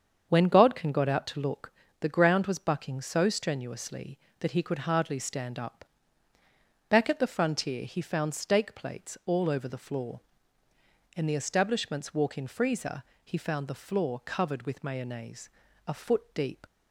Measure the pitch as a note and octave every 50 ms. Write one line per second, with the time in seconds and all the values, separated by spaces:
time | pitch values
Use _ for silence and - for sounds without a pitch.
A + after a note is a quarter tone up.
0 | _ _ _ _ _ _ E3+ E3 F3+ F3+ - F#3 A3+ C4 B3 - - D3+ C3+ D3+
1 | C#3 C3+ C#3 C#3+ - - - D3 C#3+ C#3 - _ - - _ _ _ _ _ _
2 | - D#3 - F3 E3+ E3+ F3+ G3 F#3+ G3+ F#3 - _ - D3+ - - - C3 C3
3 | C3 - - E3 F3 G#3+ G#3 - - F3 D3 C3+ B2 B2 A#2+ A#2 - - C3 C3
4 | C3 C#3 C3+ _ _ _ _ _ - E3+ - F3 E3+ - F3 C#3 C3 E3 E3 E3
5 | D#3+ - D3 C3 - - - C#3+ B2 B2 A#2+ B2+ A#2+ A#2 _ _ - _ _ _
6 | _ _ _ _ _ _ _ _ _ _ _ _ _ _ _ _ _ _ G#3 A3+
7 | A3+ - D4+ - B3+ A#3 - - E3+ D#3 D#3 - - D3+ B2+ A#2+ B2 B2+ - F#3
8 | D#3+ - - D#3+ D3+ D#3 D3+ - - - G3+ G#3 A3 - - - - - - -
9 | _ - - - _ - F3 F3+ F3+ D#3+ C#3+ C3+ B2 B2+ C3 B2+ - - C#3 C3+
10 | B2 A#2+ B2 B2+ _ _ _ _ _ _ _ _ _ _ _ _ _ _ _ _
11 | _ _ - F3 D#3+ D#3 D3+ D3 - - - F#3 G3 G3+ A#3+ A3 - - D#3 C#3+
12 | C#3+ - - D#3 D3 C#3 - D3+ C3+ B2+ - - B3 C4 B3 - - - - C#3
13 | - _ _ _ _ - - E3 - - D#3 C#3+ C#3 C3+ C3+ - - - G3 G3+
14 | F3 C3 A#2+ B2 _ - - - F#3 D3 C#3+ A#2+ A#2+ C#3+ C3 - - C#3+ C3 C3
15 | B2+ B2 A#2+ A#2 A#2 A2+ A#2 - - - _ _ _ _ _ _ _ - D3+ -
16 | - - A#3+ - - _ _ - C#3+ B2+ - _ - _ _ _ _ _